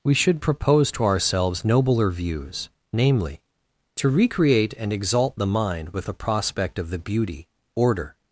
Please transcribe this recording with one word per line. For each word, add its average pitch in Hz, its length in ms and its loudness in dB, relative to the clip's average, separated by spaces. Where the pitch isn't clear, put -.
We 143 120 2
should 165 260 2
propose 147 520 2
to 120 100 -2
ourselves 92 600 0
nobler 117 460 2
views, 85 600 -6
namely, 110 480 0
to 143 120 0
recreate 143 680 2
and 107 160 -6
exalt 104 440 0
the 101 100 -2
mind 98 440 -2
with 92 180 -6
a 101 60 -6
prospect - 640 -4
of 82 120 -6
the 90 80 -4
beauty, 92 500 -4
order. 101 400 0